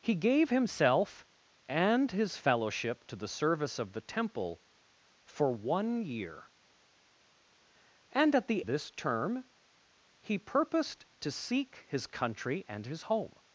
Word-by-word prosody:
He 230 - +2
gave 265 - +5
himself 245 -3 +3 0.4
and 215 - +4
his 200 -2 0
fellowship 115 +1 +1
to - - -10
the 105 - -7
service 150 +1 0
of 110 -7 -5
the 110 - -6
Temple 110 - -4 0.6
for 145 -3 +1
one 200 - -1
year; 115 - -8 1.6
and 295 +2 +5
at 255 - +4
the 220 -4 0
this 145 - -2
term 210 - -2 0.8
he 210 -3 -2
purposed 310 - 0
to - - -3
seek 265 +2 -3
his 140 -3 -4
country 125 - -3
and 105 0 -8
his 160 +5 -8
home. 220 0 -2
185 Hz, 130 wpm, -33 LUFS, -, 1.6 s, gave